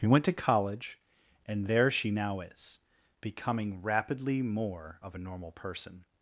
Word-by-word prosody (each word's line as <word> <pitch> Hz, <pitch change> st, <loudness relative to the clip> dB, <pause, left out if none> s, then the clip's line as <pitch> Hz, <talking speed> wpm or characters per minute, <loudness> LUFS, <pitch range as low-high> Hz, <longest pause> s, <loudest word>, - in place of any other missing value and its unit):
He 110 Hz, -, +3 dB
went 140 Hz, +5 st, +8 dB
to 185 Hz, -, +5 dB
college, 105 Hz, -, +1 dB, 0.5 s
and 105 Hz, -2 st, -2 dB
there 120 Hz, +4 st, +6 dB
she 120 Hz, -3 st, +2 dB
now 105 Hz, -2 st, -1 dB
is, 90 Hz, -, -10 dB, 0.4 s
becoming 105 Hz, -3 st, -3 dB
rapidly 130 Hz, +5 st, +1 dB
more 100 Hz, -9 st, -4 dB
of 95 Hz, -1 st, -13 dB
a 95 Hz, -, -10 dB
normal 90 Hz, -2 st, -10 dB
person. 90 Hz, +2 st, -9 dB
105 Hz, 155 wpm, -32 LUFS, 95-120 Hz, 0.5 s, went